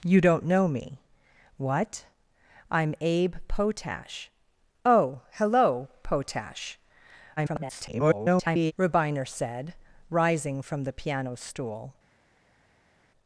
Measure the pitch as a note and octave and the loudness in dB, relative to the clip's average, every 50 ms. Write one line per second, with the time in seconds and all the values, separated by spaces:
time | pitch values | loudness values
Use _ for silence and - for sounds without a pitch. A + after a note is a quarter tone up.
0 | - F3 F#3 F#3+ E3 F3+ E3 D#3 - D#3 F#3 F#3+ F#3+ E3+ C#3+ A#2 - - C#3 - | 4 6 6 8 8 6 4 4 2 2 2 2 2 2 0 -4 -6 -10 -18 -18
1 | _ _ _ _ _ _ _ _ _ _ _ - C3+ C3 C3+ D#3 A3 - - - | _ _ _ _ _ _ _ _ _ _ _ -6 -2 0 0 0 -2 -2 -6 -16
2 | - _ _ _ _ _ _ _ _ _ _ - - _ - E3 D#3+ D3+ D3+ - | -16 _ _ _ _ _ _ _ _ _ _ -20 -10 _ -2 0 0 0 -2 -2
3 | D#3 E3 E3+ E3+ F3+ F3+ E3+ - - - - - G3+ G#3+ G#3+ - - D#3+ F#2+ - | -2 0 2 2 0 0 -2 -6 -4 -2 0 0 0 -2 -2 -6 -8 -10 -10 -10
4 | - - - - - - _ _ _ _ _ _ _ _ _ _ _ B3 A#3+ G#3+ | -12 -14 -16 -16 -16 -18 _ _ _ _ _ _ _ _ _ _ _ 6 6 6
5 | D#3 B2+ C#3 C3 _ _ - - G#3+ G#3 A3+ B3+ B3 F3 B2+ B2 C3+ - _ _ | 6 4 -2 -10 _ _ -4 -2 0 4 4 6 4 4 2 0 -6 -12 _ _
6 | - - - C#3+ C3+ - - A#2+ G#2+ - - - - - - _ _ _ _ _ | -4 -2 -2 -2 -2 -4 -8 -8 -10 -10 -14 -14 -14 -14 -14 _ _ _ _ _
7 | - - - - - - - D#3 D3+ D3 D#3 D3 D#3+ E3 - - - - - A#2 | -20 -20 -20 -20 -20 -12 -6 -4 -4 -2 -4 -6 -6 -10 -10 -12 -14 -8 -4 0
8 | D3 D#3 D#3+ G3+ G#3+ F3 F3+ F#3 - E3+ D#3+ E3+ E3 D#3+ - - F#3 F3 D3 F3 | 2 2 2 2 2 2 2 2 2 0 0 2 0 0 0 0 -2 2 2 2
9 | D#3 D3+ D3 C#3 C3 - - - C#3+ A#2 A#2+ B2 C#3 D#3+ - - - - - - | 2 2 -2 -4 -6 -8 -6 -6 -6 -6 -6 -8 -10 -12 -14 -18 -20 -20 -20 -20
10 | - - D#3+ E3+ E3 E3+ E3+ D#3 - F#3 C3+ C#3 C3+ - D#3+ C#3+ C3+ C3+ - - | -14 -4 0 2 2 2 2 0 -2 -4 -6 -6 -6 -6 -6 -4 -4 -6 -8 -6
11 | - D#3 C#3+ C3+ C3 B2+ B2 - - - - - C3+ A2+ G#2+ A2 A#2+ C3+ - _ | -6 -4 -4 -4 -4 -6 -8 -10 -12 -12 -10 -8 -8 -6 -8 -10 -12 -16 -18 _
12 | _ _ _ _ _ _ _ _ _ _ _ _ _ _ _ _ _ _ _ _ | _ _ _ _ _ _ _ _ _ _ _ _ _ _ _ _ _ _ _ _
13 | _ _ _ _ _ | _ _ _ _ _